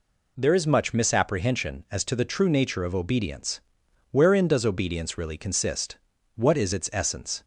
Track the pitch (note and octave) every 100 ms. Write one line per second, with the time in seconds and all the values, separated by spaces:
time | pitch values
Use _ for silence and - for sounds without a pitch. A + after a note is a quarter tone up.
0 | _ _ _ - C3+ F#3 D#3 C3 - A#2
1 | A2+ G#2+ - G2 A2 B2+ D2+ C#2 - G2
2 | - A#2 B2 - F#3+ C#3+ C3 - F2+ F#2
3 | F2 B2 F#2 C2 - - _ _ _ _
4 | _ B2+ E3+ G3 F3 C#3+ A2+ F#2 F2+ E2
5 | E2 - D#2+ D#2 G2 F2+ G#2 - - -
6 | _ _ _ - A#2+ D#3+ G2 F#2+ - G2+
7 | - D2 - -